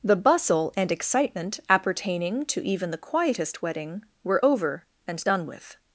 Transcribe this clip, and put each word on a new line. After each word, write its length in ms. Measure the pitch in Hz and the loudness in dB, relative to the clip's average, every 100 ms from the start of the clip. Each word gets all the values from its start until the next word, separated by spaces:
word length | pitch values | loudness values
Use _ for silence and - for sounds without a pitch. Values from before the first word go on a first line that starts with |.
The 120 | 196 | 4
bustle 580 | 196 247 339 - 160 160 | 4 6 4 2 0 0
and 160 | - 185 | -2 -2
excitement 680 | 170 - 254 285 - 180 - - | -2 0 0 0 -4 -8 -10 2
appertaining 760 | 190 190 180 - 175 175 240 302 | 4 4 -4 -4 -2 -2 -4 -4
to 180 | - | -4
even 240 | - 190 180 | -2 -2 -4
the 80 | 156 | -6
quietest 640 | - 320 339 233 156 - | -2 0 0 0 -4 -4
wedding 420 | 170 160 151 185 - _ | -6 -6 -8 -12 -14 _
were 200 | 180 190 | 0 4
over 440 | 277 262 156 151 _ _ - | 4 4 0 -4 _ _ -10
and 160 | 170 | -4
done 220 | - 196 151 | 0 0 -2
with. 320 | - - - _ | -10 -18 -20 _